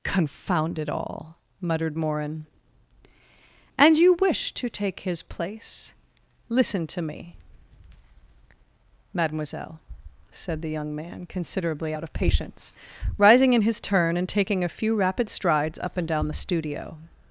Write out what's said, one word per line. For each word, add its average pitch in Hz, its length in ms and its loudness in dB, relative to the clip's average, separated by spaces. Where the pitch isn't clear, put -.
Confound 165 760 -2
it 151 100 -4
all," - 480 -8
muttered 160 340 -2
Morin." 151 520 -4
And 311 220 8
you 359 140 8
wish 349 420 0
to - 120 -4
take 202 340 -4
his 180 200 -2
place?"" - 720 -8
Listen 220 380 2
to 170 160 -4
me. 165 320 -10
Mademoiselle," 156 640 -4
said 160 320 -6
the 160 80 -4
young 151 240 -4
man, 175 320 -10
considerably 165 680 -2
out 151 140 -6
of 156 100 -12
patience, - 600 2
rising 247 380 8
in 226 80 4
his 214 180 0
turn 170 380 2
and 180 100 0
taking 190 340 0
a 175 140 -4
few 220 180 0
rapid 202 360 0
strides 156 480 0
up - 180 -4
and 170 100 -2
down 156 200 0
the 151 80 -4
studio. 156 640 -4